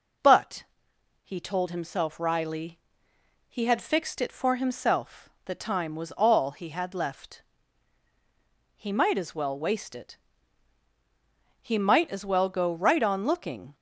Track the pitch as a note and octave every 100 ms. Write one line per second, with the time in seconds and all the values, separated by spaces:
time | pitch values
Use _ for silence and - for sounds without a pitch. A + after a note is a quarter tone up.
0 | _ _ C#4 B3+ - - - _ _ _
1 | _ _ _ F3+ - G3 F3+ F3 E3 G3
2 | D#3+ - E3 E3 D#3+ D#3+ E3 E3 _ _
3 | _ _ _ _ _ - A#3 A#3 - D#4
4 | - - - - B3+ B3+ C4 B3 B3 D#3
5 | A#2 - - _ - F3+ - F#3+ D#3+ D#3
6 | E3 - A3 G3 C3+ C#3+ E3 D#3 F3+ F3+
7 | D3+ - - - _ _ _ _ _ _
8 | _ _ _ _ _ _ _ _ G#3 G3+
9 | - A3+ E3+ D#3+ C#3+ C#3 D#3 G#3+ - A#2+
10 | - - _ _ _ _ _ _ _ _
11 | _ _ _ _ _ _ - G#3+ G3 C4+
12 | E4+ G3 G3 F#3 F#3+ F#3 F3 E3 G3 D#4+
13 | G#3+ G3 A3 F4 F3 A2+ G#2+ -